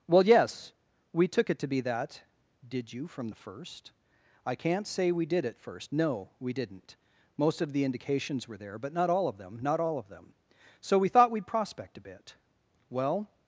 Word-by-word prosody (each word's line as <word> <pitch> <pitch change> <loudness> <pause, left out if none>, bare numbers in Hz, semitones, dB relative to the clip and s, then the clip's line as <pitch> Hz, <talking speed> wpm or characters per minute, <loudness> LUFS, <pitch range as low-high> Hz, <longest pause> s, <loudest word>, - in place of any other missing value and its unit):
"Well, 185 +2 +8
yes. 230 +2 +6 0.4
We 175 +2 +5
took 230 +1 +1
it 175 - 0
to 145 - -3
be 135 -1 0
that" 125 -2 -4 0.4
"Did 125 -2 -7
you 135 +7 -8
from 130 -9 -8
the 105 - -9
first?" - - -15 0.5
"I 125 - -2
can't 180 - -1
say 180 -2 +1
we 170 -1 +1
did 175 +2 0
at 115 - -5
first. - - -13
No, 155 - 0
we 125 -1 -4
didn't. 105 -8 -9 0.4
Most 155 +3 +1
of 155 -5 -2
the 140 -1 +1
indications 135 -1 -3
were 110 - -11
there, 105 +1 -12
but 140 +5 -7
not 175 0 +1
all 185 +3 +3
of 105 - -8
them, 105 +4 -15
not 150 +4 +1
all 160 -3 -1
of 105 -5 -12
them. - - -20 0.5
So 195 - +4
we 190 -1 +3
thought 245 +2 +8
we'd 215 -5 -4
prospect 220 -4 -4
a - - -15
bit." - - -19 0.5
"Well?" 140 +12 -2
145 Hz, 205 wpm, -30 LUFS, 125-180 Hz, 0.5 s, Well